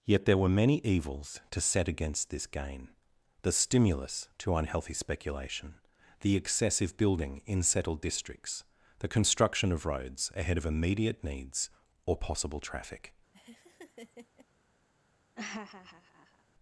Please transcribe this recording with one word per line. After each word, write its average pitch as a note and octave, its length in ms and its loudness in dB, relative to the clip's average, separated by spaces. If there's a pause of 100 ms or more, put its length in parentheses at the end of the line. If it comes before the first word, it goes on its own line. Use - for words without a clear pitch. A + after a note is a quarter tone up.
Yet G2+ 220 4
there G2+ 120 8
were F#2+ 120 6
many A2+ 360 6
evils C#2+ 560 -2 (100)
to - 100 -4
set - 280 2
against D#2 420 -2
this C#2+ 160 -6
gain C#2 420 -8 (540)
the F2+ 100 2
stimulus F#2 840 2
to - 180 0
unhealthy D#2+ 380 -2
speculation, C#2+ 840 -8 (440)
the G2+ 160 4
excessive F#2+ 640 0
building D#2+ 480 2
in F#2+ 160 0
settled E2 400 0
districts, - 640 -8 (340)
the - 80 -4
construction - 680 2
of D#2+ 140 0
roads C2 500 -4
ahead F2 220 0
of E2 80 -2
immediate F#2 580 0
needs C2+ 460 -6 (380)
or E2+ 100 2
possible D2 440 -4
traffic. - 560 -12 (3500)